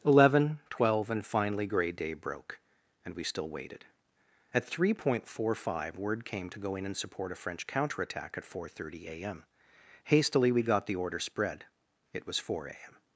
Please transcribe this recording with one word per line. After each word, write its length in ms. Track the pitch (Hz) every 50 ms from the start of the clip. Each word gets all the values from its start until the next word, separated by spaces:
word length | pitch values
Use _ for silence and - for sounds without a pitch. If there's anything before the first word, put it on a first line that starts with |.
| -
Eleven, 540 | 151 139 143 139 139 135 147 147 151 151 147 _ _
twelve, 400 | - - 120 110 110 110 104 110
and 120 | 113 107 101
finally 440 | - - 110 104 104 104 101 104
grey 240 | 98 104 92 87 85
day 220 | 87 87 82 80 80
broke, 460 | 78 - 73 71 71 - - - - _ _ _ _ _ _ _ _ _
and 100 | 90 85
we 80 | 85 82
still 240 | - - - 78
waited. 380 | 80 76 69 65 - - - - _ _ _ _ _ _ _ _ _ _ _ _ _ -
At 100 | 123 -
three 300 | - - 160 175 202 220
point 340 | - - 143 123 110 -
four 260 | - - - 113 110 110
five 440 | - - - 87 80 76 82 80
word 260 | 90 98 104 110 117 117
came 240 | - - 98 90 90
to 80 | - 104
go 140 | 101 98 95
in 100 | 95 95
and 100 | 98 95
support 380 | - - 95 - - 95 92 90
a 80 | -
French 260 | - 90 87 - -
counterattack 720 | - - 135 147 143 - - 90 - - - 73 - -
at 80 | - -
four 240 | - - 92 82 78
thirty 400 | - - 82 78 82 80 87
A 200 | 85 80 82 92
M 180 | 104 92 - - _ _ _ _ _ _ - - - - - _
Hastily 460 | - 147 151 147 - - 143 123 123
we 100 | 123 120
got 240 | 117 117 107 101 -
the 100 | - 98
order 240 | 90 90 87 82 85
spread; 460 | - - _ - 104 92 76 76 - _ _ _ _ _ _ _ _ _
it 140 | - - -
was 100 | - 85
four 300 | - - - 104 82 71
A 100 | 69 71
M. 200 | - - - - _ _ _ _